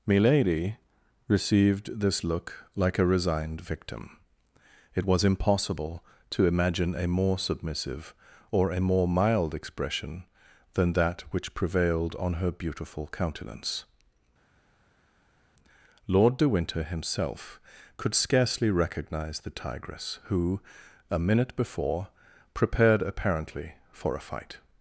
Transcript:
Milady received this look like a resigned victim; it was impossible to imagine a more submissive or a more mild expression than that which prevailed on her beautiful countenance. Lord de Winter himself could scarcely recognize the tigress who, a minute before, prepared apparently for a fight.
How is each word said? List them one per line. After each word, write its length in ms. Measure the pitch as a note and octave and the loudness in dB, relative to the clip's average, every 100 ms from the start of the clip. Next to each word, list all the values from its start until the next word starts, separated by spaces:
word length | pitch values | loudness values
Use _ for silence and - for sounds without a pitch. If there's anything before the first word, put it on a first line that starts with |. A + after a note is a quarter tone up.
| - | 4
Milady 680 | G2+ A2 D3 G#2 D#2+ F2+ A2 _ _ _ _ - | 4 6 6 4 2 -2 -6 _ _ _ _ 0
received 720 | G2+ - G2+ G2+ G2+ - A2+ | 0 4 6 6 4 -4 -2
this 240 | G2+ - | -2 0
look 440 | E2+ E2+ - - - | -2 -2 -4 -18 -12
like 220 | - F#2 - | -2 0 2
a 80 | |
resigned 560 | F2+ F#2 F2 D#2 D#2 D#2+ | 2 2 2 -2 -4 -8
victim; 560 | E2+ D#2+ - A1 - - _ _ _ _ _ _ _ | -8 -10 -8 -12 -14 -20 _ _ _ _ _ _ _
it 100 | - | -4
was 220 | F#2 F#2 | 2 4
impossible 800 | G2+ F#2+ - G2+ - F2 D#2 E2+ _ _ _ | 4 4 2 2 0 -6 -6 -10 _ _ _
to 180 | - F2+ | 2 4
imagine 480 | F2 F2+ F2 F2 | 4 0 0 -2
a 100 | F2 | -2
more 320 | F2 F2+ F#2+ F#2 | -2 0 0 0
submissive 760 | - F2 D#2+ D2+ C#2 C2+ - _ - - _ | -4 -4 -6 -6 -8 -10 -12 _ -20 -20 _
or 180 | G2+ F#2 | 0 0
a 100 | F2+ | 0
more 280 | F#2 F#2 F2 | 2 2 2
mild 480 | F2 G#2+ A2+ D#2+ D#2 | 2 2 2 -2 -6
expression 720 | - - C#2+ - C#2+ E2+ - _ _ _ _ | -10 -8 -6 -6 -8 -14 -16 _ _ _ _
than 200 | - F2 | 0 2
that 280 | E2+ E2+ F2 - | 4 0 -2 -6
which 220 | F#2 - - | -6 -6 -6
prevailed 580 | F2 F#2+ F2 E2 E2 | -2 2 2 2 -2
on 200 | - F2+ | -4 -4
her 180 | E2 F#2 | -2 -4
beautiful 560 | E2+ E2+ - D#2 - D2+ | -4 -8 -8 -10 -10 -10
countenance. 800 | - E2+ D2 - A#1 - - - _ _ _ _ _ _ _ _ _ _ _ _ _ _ _ _ _ _ _ _ _ - | -4 -4 -4 -12 -10 -10 -10 -12 _ _ _ _ _ _ _ _ _ _ _ _ _ _ _ _ _ _ _ _ _ 2
Lord 300 | F#2+ A2+ C3 | 6 6 4
de 100 | D3+ | 2
Winter 360 | G2 E2 E2 | 2 0 -4
himself 800 | D#2 E2+ - - D#2 - - - - - - - | -4 -6 -6 -4 -4 -6 -14 -20 -20 -20 -20 -8
could 160 | A#2 | -4
scarcely 560 | - - B2+ B2 - A2+ | -2 2 2 2 0 2
recognize 720 | F2+ D#2+ - D2+ D#2 D#2 D#2 | 2 0 -4 -6 -6 -6 -8
the 340 | - - - | -12 -10 -10
tigress 440 | B1 - - - - | -10 -12 -12 -12 -12
who, 360 | - F#2 E2+ F#2+ - - - - _ | -2 0 0 -2 -8 -20 -20 -20 _
a 100 | E2 | -2
minute 380 | F2 A2+ B2+ - | 2 2 2 -4
before, 520 | - - C#2+ E2 G2 _ _ _ _ | -6 -2 -4 -4 -8 _ _ _ _
prepared 480 | - A2+ - A2+ A2 | -2 0 4 4 4
apparently 720 | F#2 - G#2+ D#2+ D2+ C#2+ D#2+ - _ | 0 -4 -2 -2 -4 -10 -12 -16 _
for 240 | - D2+ | -6 -6
a 60 | C2+ | -6
fight. 380 | - - - - _ _ | -8 -12 -12 -20 _ _